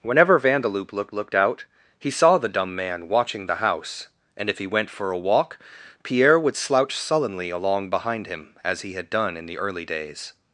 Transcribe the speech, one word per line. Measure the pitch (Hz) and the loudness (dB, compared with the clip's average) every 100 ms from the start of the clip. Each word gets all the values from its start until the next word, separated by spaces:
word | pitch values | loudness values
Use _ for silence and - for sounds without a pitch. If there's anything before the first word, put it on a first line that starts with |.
Whenever | 113 135 175 170 | 4 6 6 6
Vandeloup | 131 139 120 98 98 | 6 2 2 -2 -4
looked | 101 104 | -6 -6
looked | 104 104 | -6 0
out, | 98 101 - - _ _ _ | 2 2 0 -14 _ _ _
he | 143 | -6
saw | - 165 180 | 4 6 6
the | 113 | 2
dumb | 95 92 92 | -2 -4 -4
man | 92 87 85 | -6 -6 0
watching | 113 120 107 92 | 0 0 -6 -6
the | 87 | -2
house, | 107 82 - - - _ _ - | 0 -2 -6 -14 -16 _ _ -6
and | 104 | -6
if | 95 | -4
he | 95 | -2
went | 107 107 | -2 -2
for | - 98 | -6 -4
a | 90 | -4
walk, | 92 117 160 - - - - _ | 2 2 2 -8 -20 -20 -20 _
Pierre | - 123 135 165 | -2 4 6 6
would | 151 - | 2 -2
slouch | - 135 135 - | 0 2 2 -4
sullenly | - 156 123 95 90 | -2 0 0 -4 -6
along | 87 98 98 95 | -2 0 0 0
behind | 95 113 113 98 | -4 -2 -6 -6
him, | 82 76 _ | -12 -12 _
as | 90 92 | -6 -4
he | 101 | -6
had | 92 85 | -10 -4
done | 110 104 82 | -2 -2 -4
in | 82 | -10
the | 80 | -6
early | 101 90 85 | -6 -6 -6
days. | 80 76 73 - _ _ | -6 -8 -12 -16 _ _